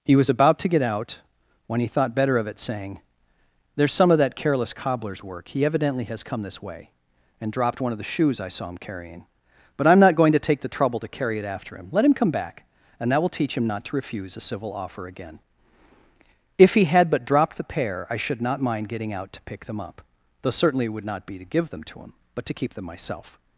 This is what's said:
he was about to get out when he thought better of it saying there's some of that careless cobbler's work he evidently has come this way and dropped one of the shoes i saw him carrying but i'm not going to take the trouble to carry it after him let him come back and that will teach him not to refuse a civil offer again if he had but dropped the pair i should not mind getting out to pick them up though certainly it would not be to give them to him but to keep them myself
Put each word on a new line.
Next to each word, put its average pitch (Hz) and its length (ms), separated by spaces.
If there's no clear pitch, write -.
he 139 120
was 135 160
about 139 300
to 185 100
get 165 140
out 110 360
when 117 140
he 120 60
thought 123 280
better 135 220
of 107 100
it 107 120
saying 98 420
there's 143 180
some 180 180
of 160 80
that 135 180
careless 135 360
cobbler's 113 500
work 90 260
he 139 160
evidently 147 400
has 110 180
come 113 200
this 95 200
way 87 280
and 110 100
dropped 120 320
one 123 120
of 107 60
the 104 60
shoes 147 360
i 95 80
saw 92 200
him 87 100
carrying 85 460
but 139 80
i'm 180 140
not 190 160
going 156 160
to 156 60
take 143 240
the 127 80
trouble 120 300
to 110 80
carry 113 300
it 101 60
after 98 320
him 87 160
let 208 140
him 294 80
come 202 160
back 98 340
and 120 140
that 143 80
will 175 80
teach - 300
him 117 100
not 104 200
to - 100
refuse 98 400
a 110 40
civil 104 320
offer 95 360
again 82 320
if 190 160
he 208 100
had 170 260
but 131 140
dropped 143 320
the - 80
pair 95 440
i 120 80
should 113 240
not 131 220
mind 110 260
getting 110 240
out 98 200
to - 80
pick - 240
them 107 160
up 85 220
though 135 80
certainly 131 340
it 113 60
would 107 160
not 101 200
be 101 120
to 92 60
give 160 260
them - 120
to - 180
him - 120
but 123 100
to 151 80
keep - 200
them 101 100
myself 85 560